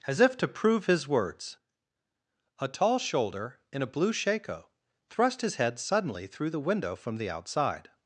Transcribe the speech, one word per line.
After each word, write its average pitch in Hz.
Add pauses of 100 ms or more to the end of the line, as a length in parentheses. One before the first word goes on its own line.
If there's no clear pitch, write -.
As 139
if 254
to -
prove 220
his 165
words 113 (1000)
a 139
tall 220
shoulder 113 (120)
in 139
a 127
blue 185
shako 202 (400)
thrust 254
his 127
head 120
suddenly 127
through 151
the 160
window 139
from 110
the 110
outside. 85 (160)